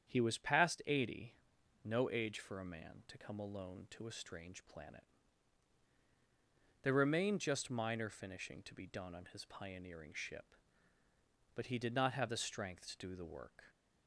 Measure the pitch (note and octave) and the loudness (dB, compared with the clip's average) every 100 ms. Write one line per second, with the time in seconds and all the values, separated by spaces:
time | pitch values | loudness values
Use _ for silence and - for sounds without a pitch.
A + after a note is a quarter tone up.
0 | _ B2+ A2+ - - D3 E3+ - - C#3+ | _ 4 4 2 4 8 8 4 2 2
1 | G#2+ - B2 - _ _ _ _ G#2 A2+ | 2 -2 -10 -16 _ _ _ _ 0 4
2 | B2+ A#2 A2 G#2 - G2 F2+ E2 - - | 4 2 0 -2 -8 -6 -6 -8 -10 -16
3 | - - - G#2 G2+ G2+ F#2 F#2 F#2+ - | -16 -14 -8 -6 -4 -4 -6 -8 -12 -10
4 | A2+ - - F2 E2+ F#2 - - D2 A1+ | -8 -8 -8 -10 -10 -14 -14 -14 -12 -14
5 | _ _ _ _ _ _ _ _ _ _ | _ _ _ _ _ _ _ _ _ _
6 | _ _ _ _ _ _ _ _ C#3 C3+ | _ _ _ _ _ _ _ _ 4 6
7 | C#3 D#3 G3+ G3 D3+ C3+ - B2 A2+ A2+ | 6 6 4 2 2 0 0 0 2 0
8 | A2 - G2 F#2+ - - - - F#2 G#2+ | -2 -4 -10 -8 -10 -10 -12 -10 -6 -6
9 | F#2 F2 F2+ G2+ - - G2 F#2 F2+ E2 | -6 -8 -10 -12 -12 -8 -8 -6 -8 -10
10 | D2+ - - D2+ - - _ _ _ _ | -8 -8 -6 -8 -12 -20 _ _ _ _
11 | _ _ _ _ _ - A#2 A#2+ A#2 B2+ | _ _ _ _ _ -4 0 0 2 4
12 | C3 C3 A2+ A2+ - - G2 F2 - - | 4 4 0 0 -2 -2 -6 -6 -12 -8
13 | F#2 F#2 E2 D2+ A1+ - - _ _ _ | -8 -6 -6 -8 -10 -16 -20 _ _ _